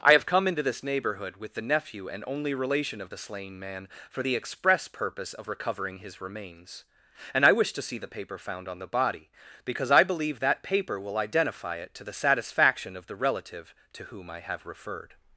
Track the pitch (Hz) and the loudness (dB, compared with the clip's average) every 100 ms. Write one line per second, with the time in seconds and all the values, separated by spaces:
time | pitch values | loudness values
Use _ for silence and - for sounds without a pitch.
0 | - 151 - 180 190 156 135 113 139 139 | 10 8 8 4 4 2 -2 -2 -2 -2
1 | 117 98 95 95 107 - 113 151 - 101 | -2 -4 -8 -8 -8 -8 0 0 0 -10
2 | 90 95 - 143 147 135 131 143 143 113 | -8 -8 -6 -4 -4 -2 0 0 -2 -8
3 | 95 98 - 101 98 95 95 95 95 - | -10 -12 -10 -10 -10 -10 -8 -10 -12 -18
4 | - - 131 120 - - 185 185 - - | -10 -4 0 0 -2 0 4 4 2 -4
5 | 101 - 95 - 107 104 - 101 95 95 | -4 -4 -8 -8 -8 -4 -4 -2 -4 -6
6 | 101 - 95 107 95 85 90 - _ _ | -12 -10 -10 -8 -12 -14 -18 -18 _ _
7 | _ - - 135 143 196 214 - - 117 | _ -20 -4 6 6 6 2 -2 -6 -8
8 | 95 110 98 95 - 92 92 90 92 120 | -8 -10 -8 -8 -8 -8 -8 -8 -2 0
9 | 127 87 78 _ - - - - 123 143 | 0 -2 -14 _ -20 -12 -8 -4 6 6
10 | 185 170 156 135 135 - - 202 190 101 | 6 0 -2 0 0 0 0 -2 0 -6
11 | 101 107 107 160 147 - 90 85 87 - | -2 -2 2 2 2 -2 -6 -6 -8 -12
12 | 101 - 143 131 - - 143 - 98 92 | -12 0 4 4 2 4 4 4 -8 -10
13 | - 101 135 104 - 87 82 _ _ - | -10 -2 0 0 -6 -12 -14 _ _ -16
14 | 92 107 90 85 92 87 87 82 107 90 | -12 -12 -10 -10 -6 -6 -6 -12 -10 -10
15 | 82 - _ | -12 -20 _